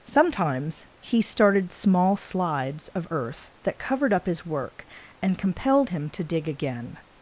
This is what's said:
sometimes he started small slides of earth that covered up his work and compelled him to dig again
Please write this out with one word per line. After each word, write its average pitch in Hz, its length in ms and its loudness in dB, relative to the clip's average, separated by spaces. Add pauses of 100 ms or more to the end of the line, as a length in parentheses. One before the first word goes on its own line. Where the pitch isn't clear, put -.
sometimes 160 840 0 (120)
he - 220 0
started 202 500 4
small 190 460 4
slides 151 720 -4
of 170 200 -6
earth 131 420 -6 (120)
that - 160 -2
covered 262 340 0
up - 120 0
his 175 200 -4
work 151 400 -6 (360)
and 185 160 0
compelled 269 520 2
him 151 220 -4
to - 140 -6
dig 160 240 -2
again 131 500 -6 (240)